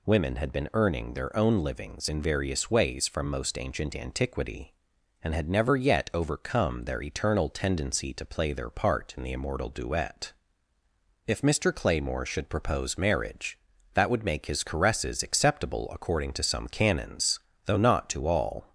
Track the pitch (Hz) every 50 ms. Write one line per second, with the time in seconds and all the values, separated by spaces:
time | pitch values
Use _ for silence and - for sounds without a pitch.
0 | _ - 107 107 80 65 64 65 76 67 - 71 69 - - 110 110 98 76 62
1 | 57 58 62 65 65 69 - 107 107 113 117 98 76 71 64 - 101 - - 78
2 | - - 78 76 - 80 76 69 69 67 65 - - - 113 117 92 67 62 65
3 | - - - 76 71 71 69 67 67 - - - 64 65 - - 76 73 - -
4 | 62 62 - - 123 - - - 65 60 50 - - - _ _ _ _ _ _
5 | _ _ _ _ - 82 80 82 78 78 92 107 113 123 139 131 127 139 110 69
6 | - - - 85 82 78 78 - _ - - 120 98 69 60 60 60 69 64 58
7 | 69 73 - - - 107 107 101 78 71 - - - 95 95 80 71 67 67 -
8 | - 67 64 - - - - - 80 76 69 64 58 58 - - - 104 78 57
9 | - - - - 64 64 65 64 67 69 67 65 65 58 62 - 60 60 73 82
10 | - - - _ - - - _ _ _ _ _ _ _ _ _ _ _ _ _
11 | _ _ _ _ _ - 107 - - 143 147 - - 185 165 - - 101 85 78
12 | 71 65 64 65 64 - - 80 73 - - 78 - - 73 69 65 64 - -
13 | 90 104 98 65 53 52 - - - - - _ _ _ _ _ _ _ _ 95
14 | 101 95 123 113 110 92 78 76 - - 76 - - - - 78 87 107 110 -
15 | - - 58 - - - - - - 147 - - - - - 55 55 - - -
16 | - - 87 78 69 67 - - - - - 57 57 - - - 107 107 92 69
17 | 53 - - - - - - - _ _ _ _ _ - 104 101 107 123 107 73
18 | - - - 67 67 78 85 76 55 53 - 58 - -